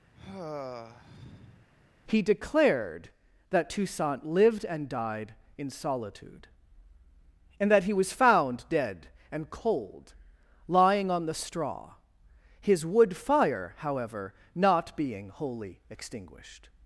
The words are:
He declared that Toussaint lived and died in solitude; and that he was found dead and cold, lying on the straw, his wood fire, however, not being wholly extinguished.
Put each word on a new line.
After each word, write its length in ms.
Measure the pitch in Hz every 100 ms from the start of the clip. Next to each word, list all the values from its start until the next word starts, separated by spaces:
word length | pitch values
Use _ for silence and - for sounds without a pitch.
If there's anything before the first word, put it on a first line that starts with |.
| _ _ - 190 160 147 131 123 113 113 - - - - - - _ _ _ _ -
He 140 | 220
declared 880 | 196 196 - 302 285 135 98 82 85 _ _ _ _
that 200 | 180 156
Toussaint 560 | - 190 - 156 131
lived 400 | 156 170 220 214
and 240 | 214 160 139
died 460 | 131 113 107 107 - _ -
in 120 | 143
solitude; 760 | - 156 131 104 - - - - _ _ - - - - _ - _ _ _
and 120 | 202
that 120 | 208
he 80 | 180
was 200 | 196 190
found 520 | - 262 196 135 123 -
dead 400 | 160 120 90 - - _
and 200 | 151 160
cold, 640 | - 233 170 104 71 - - - _ _ _ -
lying 440 | 180 185 202 190
on 140 | 175
the 80 | 160
straw, 600 | 156 - 170 139 85 - - _ _ _ - _ _
his 240 | - 180
wood 300 | 165 214 226
fire, 600 | 175 - 294 190 107 87 -
however, 560 | 151 135 113 113 95 _ _
not 400 | 170 196 170 - -
being 320 | 143 98 98
wholly 520 | - 147 120 98 - _
extinguished. 800 | 110 - 120 87 64 - - - _